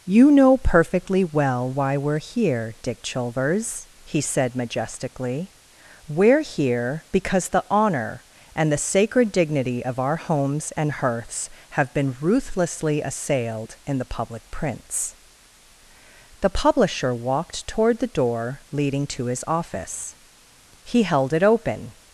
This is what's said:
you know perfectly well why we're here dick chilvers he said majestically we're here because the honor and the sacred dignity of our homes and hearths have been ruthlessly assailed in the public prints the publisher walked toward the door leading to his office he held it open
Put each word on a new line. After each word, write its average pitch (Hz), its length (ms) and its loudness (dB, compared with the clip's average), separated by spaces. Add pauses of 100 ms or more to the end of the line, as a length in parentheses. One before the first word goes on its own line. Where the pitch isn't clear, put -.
you 233 260 8
know 269 260 8
perfectly 185 640 2
well 139 460 0
why 135 260 0
we're 147 240 -2
here 123 640 -2
dick - 220 -8
chilvers 131 840 -4 (160)
he - 160 -2
said 127 360 -2
majestically 127 1000 -6 (540)
we're 214 340 4
here 131 720 -2
because 190 380 0
the 180 200 0
honor 180 540 0 (320)
and 156 160 2
the 147 60 2
sacred 220 520 2
dignity 135 540 0
of 127 160 -4
our 139 160 0
homes 143 560 -2
and 151 180 -2
hearths 117 600 -4 (220)
have 139 200 -2
been 139 300 -2
ruthlessly 165 800 0
assailed 113 760 -4 (100)
in 139 120 -2
the 123 80 -4
public - 440 -10
prints - 680 -6 (1200)
the 196 100 2
publisher 208 640 2
walked 131 540 -4
toward 220 300 2
the 247 100 -2
door 120 540 -2 (100)
leading 143 360 -2
to - 180 -6
his 123 200 -4
office - 720 -6 (680)
he 240 200 2
held 147 320 2
it 165 100 2
open 123 480 0 (220)